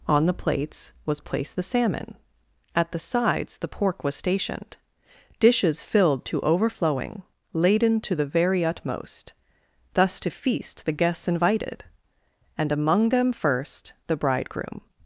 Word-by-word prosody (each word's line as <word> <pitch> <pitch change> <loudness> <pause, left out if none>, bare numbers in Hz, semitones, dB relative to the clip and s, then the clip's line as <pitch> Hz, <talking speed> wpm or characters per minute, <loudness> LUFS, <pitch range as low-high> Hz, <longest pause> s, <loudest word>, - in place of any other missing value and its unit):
On 150 0 +4
the 180 - +3
plates 150 -3 -3
was 150 -1 -2
placed 140 +2 -5
the 180 - -2
salmon, 240 +4 0 0.6
At 170 0 +2
the 170 - -4
sides 240 +5 0
the - - -4
pork 195 -3 -2
was 140 -1 -1
stationed, 190 +5 -3 0.6
Dishes 215 -9 +5
filled 170 - +3
to - - -2
overflowing, 175 - 0 0.3
Laden 215 +7 +4
to 190 - -1
the 150 -2 0
very 170 +4 +2
utmost, 165 +1 -5 0.6
Thus 185 0 +3
to 180 - -1
feast 250 +8 -3
the 155 - 0
guests 170 +2 +1
invited; 175 +5 0 0.7
And 155 -1 -1
among 160 +10 +3
them 250 0 +3
first 145 - -1
the 160 - 0
bridegroom. 135 -3 -3
170 Hz, 140 wpm, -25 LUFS, 150-205 Hz, 0.7 s, Dishes